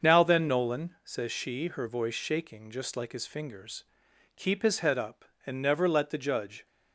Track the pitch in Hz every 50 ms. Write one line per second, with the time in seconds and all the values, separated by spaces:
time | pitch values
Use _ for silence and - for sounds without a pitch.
0 | - 160 165 170 170 170 175 160 160 151 131 127 123 117 120 139 165 170 _ _
1 | _ - - - 120 113 - - - 135 123 127 156 175 - - 127 110 117 120
2 | 113 117 113 - - - 156 165 165 - 117 107 110 110 110 127 127 - - 123
3 | 120 117 - 120 - - - 151 156 139 107 95 98 113 - - - _ _ _
4 | _ _ _ _ _ _ _ - - 190 196 196 - 220 - - 175 156 135 123
5 | 110 110 - _ - _ _ _ _ - 127 131 135 139 147 156 180 180 160 151
6 | 143 - - 143 131 143 135 117 104 98 104 - - _ _ _ _ _